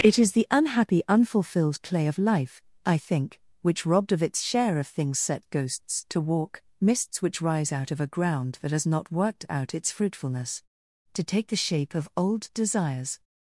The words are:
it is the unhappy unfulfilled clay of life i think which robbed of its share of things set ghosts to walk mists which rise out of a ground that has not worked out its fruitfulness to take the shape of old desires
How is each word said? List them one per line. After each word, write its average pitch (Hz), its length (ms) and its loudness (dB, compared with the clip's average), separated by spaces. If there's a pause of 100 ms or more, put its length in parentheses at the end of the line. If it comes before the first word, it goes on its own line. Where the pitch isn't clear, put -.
it 214 140 8
is 226 140 6
the 226 180 2
unhappy 240 580 2
unfulfilled 190 760 2
clay 160 240 0
of 151 100 -2
life 190 420 0 (240)
i 175 140 4
think 147 420 -2 (220)
which 175 240 0
robbed 185 260 2
of 170 120 2
its - 180 -2
share 226 380 0
of 139 80 -2
things 139 320 -2
set - 320 -4
ghosts - 580 -4
to - 100 -2
walk 156 440 -2 (160)
mists - 420 0
which 175 180 -4
rise 160 320 0
out 135 200 -2
of 143 100 -2
a 143 60 0
ground 143 560 -2
that 147 80 -2
has 151 160 0
not 156 240 0
worked 190 360 -2
out 143 280 -4
its - 160 -6
fruitfulness 127 760 -4 (520)
to 190 100 -2
take 214 240 -2
the 208 80 -2
shape 147 380 -2
of 156 200 -2
old 202 380 -2
desires 165 680 -2 (240)